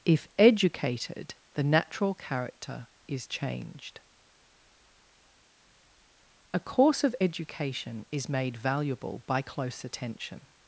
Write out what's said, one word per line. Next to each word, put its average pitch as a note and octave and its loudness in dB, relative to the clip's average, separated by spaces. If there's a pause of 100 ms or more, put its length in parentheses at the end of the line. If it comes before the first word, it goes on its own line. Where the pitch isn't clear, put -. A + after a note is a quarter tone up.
If D#3+ 4 (120)
educated, F3+ 4 (180)
the C#3+ 0
natural D#3 2
character B2 -8 (200)
is C3+ -8
changed; B2 -8 (2500)
A F#3 0
course - 4
of B3 2
education C#3+ -4
is C#3 -4
made C3 -2
valuable C3 -2
by C3+ 0
close - -6
attention. - -10 (180)